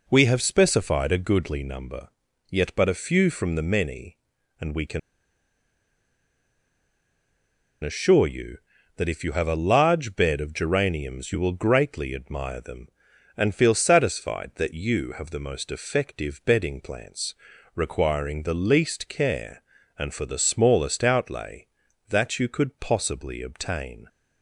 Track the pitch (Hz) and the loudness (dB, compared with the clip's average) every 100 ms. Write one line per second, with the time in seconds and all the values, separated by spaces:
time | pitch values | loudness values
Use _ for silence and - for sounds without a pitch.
0 | _ 135 127 123 - - 190 113 - 76 | _ 6 6 4 2 4 4 4 2 0
1 | 69 90 92 98 80 71 67 65 64 - | 2 0 2 0 0 -6 -6 -8 -10 -12
2 | - _ _ _ _ 95 87 - 95 87 | -14 _ _ _ _ -2 0 2 2 0
3 | - 180 185 - 90 80 80 104 78 62 | 0 4 4 2 -2 0 0 0 -2 -6
4 | 62 _ _ _ _ _ 80 73 76 80 | -14 _ _ _ _ _ -6 -4 -4 -6
5 | _ _ _ _ _ _ _ _ _ _ | _ _ _ _ _ _ _ _ _ _
6 | _ _ _ _ _ _ _ _ _ _ | _ _ _ _ _ _ _ _ _ _
7 | _ _ _ _ _ _ _ _ 76 - | _ _ _ _ _ _ _ _ -8 -2
8 | - 175 82 64 60 60 _ _ _ - | 4 6 4 -2 -12 -14 _ _ _ -4
9 | 85 82 82 76 80 80 85 127 156 170 | -2 -2 -2 0 0 0 4 4 4 2
10 | 120 98 85 73 76 80 80 92 98 80 | -2 0 0 2 -4 -4 0 2 2 -2
11 | 67 65 - 82 90 90 107 131 143 - | -6 -10 -6 -2 -2 0 2 2 0 -4
12 | 67 65 65 71 65 64 60 62 - _ | -8 -8 -8 -8 -6 -8 -12 -14 -16 _
13 | _ _ _ - 107 - 120 110 - 170 | _ _ _ -2 -2 4 4 4 6 6
14 | 117 - - 50 50 - 82 80 107 110 | 4 -4 -8 -8 -10 -4 -4 -4 -2 -2
15 | 62 - 78 78 71 67 - 67 - 143 | -4 -8 -10 -8 -8 -10 -10 -10 -4 -4
16 | 143 - 73 71 - 117 80 67 - 64 | -4 -6 -8 -4 0 2 0 -8 -12 -14
17 | 50 50 - - - - _ - 80 - | -14 -10 -10 -10 -20 -20 _ -6 -4 2
18 | 80 73 73 76 80 82 98 147 160 - | 2 2 -2 -4 -4 -2 2 2 2 -6
19 | - - 139 69 55 - _ _ _ - | -10 -2 -2 -2 -6 -16 _ _ _ -8
20 | 71 - 67 65 - - 117 110 67 - | -8 -6 -6 -2 -2 4 4 6 2 0
21 | 120 127 - 58 52 60 _ _ _ _ | 2 0 -2 -10 -10 -16 _ _ _ _
22 | _ 104 113 - 123 - 139 _ - 110 | _ 0 0 -2 -2 0 -2 _ -2 0
23 | - 67 69 60 64 - - 82 65 55 | 0 -6 -8 -10 -12 -10 -6 -6 -6 -14
24 | 55 _ _ _ | -20 _ _ _